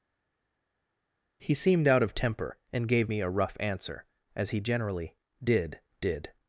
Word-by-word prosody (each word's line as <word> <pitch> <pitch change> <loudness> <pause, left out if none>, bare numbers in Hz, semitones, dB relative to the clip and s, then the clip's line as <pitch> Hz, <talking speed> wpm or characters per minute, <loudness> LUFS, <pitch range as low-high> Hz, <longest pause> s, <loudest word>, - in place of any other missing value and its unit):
He 150 - +1
seemed 170 0 +5
out 130 -3 +7
of 105 - -1
temper, 120 -3 -3
and 120 -3 -2
gave 115 -3 +3
me 105 -1 -2
a 90 -3 -1
rough 95 +1 -1
answer; 100 -2 -4 0.3
as - - -2
he 105 - -1
generally 100 -7 -3 0.3
did 110 -10 +1 0.2
did. - - -3
110 Hz, 150 wpm, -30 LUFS, 100-125 Hz, 0.3 s, out